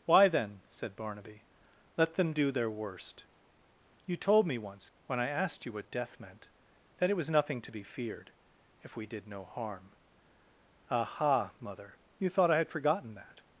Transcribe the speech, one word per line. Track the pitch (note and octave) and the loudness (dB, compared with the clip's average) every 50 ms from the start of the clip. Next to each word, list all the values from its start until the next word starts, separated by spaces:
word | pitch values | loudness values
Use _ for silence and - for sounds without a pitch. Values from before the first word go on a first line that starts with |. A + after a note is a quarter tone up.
| _ | _
'Why | - E3 F#3+ G3+ | 6 8 8 8
then,' | F#3 E3 C#3 A2 G2+ G#2 F#2+ - | 8 6 2 0 0 -6 -14 -18
said | _ - - - G#2+ G2 | _ -12 -10 -10 -8 -8
Barnaby, | - A2 G#2+ G2+ G#2 G2 G#2+ G#2+ G#2+ _ _ _ _ _ _ _ _ _ _ _ | -8 -8 -8 -8 -10 -12 -16 -16 -18 _ _ _ _ _ _ _ _ _ _ _
'let | - D#3+ D#3+ - | 0 0 2 2
them | - F3 D#3+ D3+ | 0 0 0 2
do | D3+ C#3+ C#3 | 2 2 2
their | B2+ C3 A#2 A2+ | 2 0 0 0
worst. | G#2+ G#2+ G#2+ G2+ F#2 F2+ - - - - - _ _ _ _ _ _ _ _ _ _ _ _ _ _ _ _ | -2 -4 -6 -8 -8 -10 -12 -14 -14 -16 -20 _ _ _ _ _ _ _ _ _ _ _ _ _ _ _ _
You | - F3+ | -6 -6
told | - - G3 G#3+ G#3+ G#3 | -2 2 4 6 6 6
me | E3+ C3 | 4 -2
once | A#2 G#2+ G2 G2 G#2 - - _ _ _ | -2 -4 -8 -12 -12 -18 -20 _ _ _
when | - C3 B2 | -4 -2 -2
I | A#2+ C3+ | -2 -2
asked | D3 D3 F#3+ F3 - - - | 0 -2 -2 -2 -4 -8 -10
you | B2 | -8
what | G#2 G#2 G2+ _ | -8 -8 -8 _
death | - B2 B2 - - - | -4 -4 -4 -6 -10 -16
meant, | G#2 F#2 F#2+ G#2 - - _ _ _ _ _ _ _ _ _ | -16 -16 -16 -20 -20 -20 _ _ _ _ _ _ _ _ _
that | - F3+ F3+ | -2 0 0
it | G3+ | 0
was | F#3 D3 C#3+ | -2 -2 2
nothing | D#3+ D3+ D3 - C#3+ B2 | 2 2 2 2 -6 -6
to | - - | -6 -10
be | A2+ G#2+ G2 | -10 -12 -12
feared, | - - - A#2+ A2+ G2 F2+ F#2 - _ _ _ _ _ _ _ _ _ _ | -10 -8 -6 -6 -6 -6 -8 -12 -20 _ _ _ _ _ _ _ _ _ _
if | - C3 - | -18 -12 -10
we | A#2 A2 | -10 -8
did | G2+ A2+ G#2+ F#2+ | -6 -8 -10 -8
no | G#2 G2+ G2 F#2+ | -8 -10 -10 -10
harm | - - B2+ A#2 G#2+ G2+ F#2 F#2+ G2 - _ _ _ _ _ _ _ _ _ _ _ _ _ _ _ _ _ _ - | -10 -8 -6 -6 -6 -6 -10 -12 -20 -20 _ _ _ _ _ _ _ _ _ _ _ _ _ _ _ _ _ _ -2
Aha! | C3+ A#2+ A2+ - - - D#3 D3 C#3 B2 G#2 F#2 - _ | 0 0 0 -2 -2 0 4 4 4 4 2 -2 -8 _
mother, | A#2 G#2 G2 F#2+ G2+ G2+ - _ _ _ _ | -10 -10 -10 -10 -14 -16 -18 _ _ _ _
you | _ G3 F3+ | _ -4 0
thought | - G3 F3+ E3 | 4 4 4 6
I | D#3+ | 4
had | D#3 D#3+ - | 2 0 -2
forgotten | - D3+ C3+ D3+ E3 G3+ C#3+ A2+ G#2+ | -4 0 2 2 2 2 -2 -12 -14
that! | G2 F#2+ - - - _ _ _ _ | -16 -18 -20 -20 -20 _ _ _ _